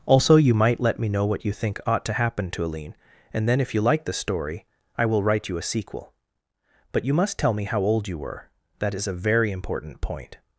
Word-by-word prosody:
Also 135 +4 +8
you 145 -6 +7
might 110 +2 +3
let 115 -2 +1
me 115 - -1
know 100 -1 0
what 105 +1 -2
you 105 - 0
think 105 -1 -4
ought 115 -1 0
to 105 - -2
happen 115 -4 -1
to 85 - -3
Aline 80 -2 -8 0.4
and 110 0 -1
then, 125 +3 +3
if 130 - -4
you 110 - +1
like 155 +8 +2
the - - -4
story, - - -4 0.3
I 120 - +3
will 110 -2 +2
write 105 +1 +1
you 90 -3 -4
a - - -6
sequel. 110 0 -5 0.8
But - - -1
you 140 - +1
must 195 +5 +1
tell 115 - +2
me 105 0 -4
how 105 +1 -1
old 105 +1 +1
you 90 -4 -6
were, 75 - -10 0.3
that 105 -1 -1
is 100 +2 -3
a 95 - -3
very 105 +4 +2
important 90 -5 -7
point. - - -8
110 Hz, 240 wpm, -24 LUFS, 100-115 Hz, 0.8 s, Also